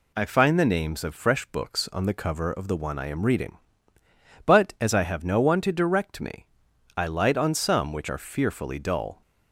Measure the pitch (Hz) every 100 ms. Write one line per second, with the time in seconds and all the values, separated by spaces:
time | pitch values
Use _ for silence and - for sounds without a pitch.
0 | _ - 104 - 135 170 143 85 78 78
1 | 80 - 117 139 - 71 - - - -
2 | 95 98 92 80 85 - 95 87 76 71
3 | 71 73 127 110 - - _ _ _ _
4 | _ _ _ - - 196 190 - 113 104
5 | 85 85 85 104 139 175 196 170 170 190
6 | - - - - _ _ _ _ _ -
7 | 85 80 110 135 156 156 - 156 73 76
8 | - 67 - - 127 - 65 69 76 85
9 | 53 - _ _ _